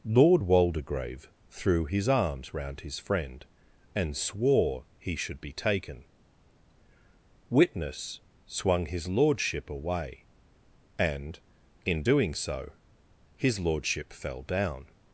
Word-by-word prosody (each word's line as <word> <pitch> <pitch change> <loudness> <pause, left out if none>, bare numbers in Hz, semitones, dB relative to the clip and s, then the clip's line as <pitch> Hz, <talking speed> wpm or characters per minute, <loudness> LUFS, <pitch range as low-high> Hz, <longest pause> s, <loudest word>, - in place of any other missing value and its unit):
Lord 135 +11 +7
Waldegrave 80 -9 +1 0.2
threw 85 -3 +1
his 100 - -1
arms 90 - +1
round 70 -2 -7
his 75 -3 -7
friend, 75 -11 -3 0.5
and 75 - -2
swore 110 - +2
he - - -5
should - - -5
be 75 - -10
taken. 100 +3 -2 1.4
Witness - - +2 0.2
swung 90 -2 +1
his 85 +1 -6
Lordship 145 +11 +2
away, 80 0 -5 0.7
and, 70 +2 -1 0.5
in 85 -5 0
doing - - +3
so, - - -4 0.6
his 125 -6 +2
Lordship 80 -4 -1
fell 65 - -8
down. 85 -5 -2
85 Hz, 105 wpm, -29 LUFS, 70-100 Hz, 1.4 s, Lord